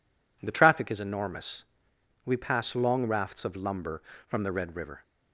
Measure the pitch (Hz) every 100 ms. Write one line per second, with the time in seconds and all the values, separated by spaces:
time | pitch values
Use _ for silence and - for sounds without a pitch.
0 | _ _ _ _ 107 - 160 - - 101
1 | 101 101 101 82 - - - _ _ _
2 | _ _ - 127 - 123 - 123 123 127
3 | 120 107 98 - 107 92 98 95 80 78
4 | - - - 110 98 92 85 82 71 71
5 | _ _ _